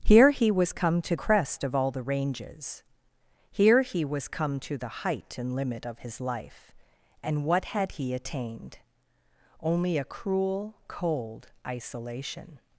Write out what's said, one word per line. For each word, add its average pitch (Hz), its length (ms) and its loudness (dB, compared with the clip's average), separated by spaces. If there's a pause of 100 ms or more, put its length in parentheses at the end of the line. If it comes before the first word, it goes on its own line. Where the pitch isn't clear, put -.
Here 240 280 10
he 226 200 2
was 180 220 2
come 170 300 0
to 175 140 0
crest - 460 0
of 131 100 -4
all 135 180 0
the 127 120 -6
ranges; 139 800 -6 (680)
here 220 300 6
he 175 240 -2
was 139 220 -6
come 143 320 -2
to 143 180 -6
the - 260 -10
height 151 340 -6
and 127 180 -4
limit 127 300 -4
of 120 140 -8
his 117 220 -10
life, 127 500 -8 (520)
and 151 200 -2
what 170 220 0
had 196 280 -4
he 127 200 -4
attained? 127 640 -8 (800)
Only 170 380 0
a 135 80 -2
cruel, 190 680 -2 (120)
cold 117 640 -4 (140)
isolation. 127 920 -10 (180)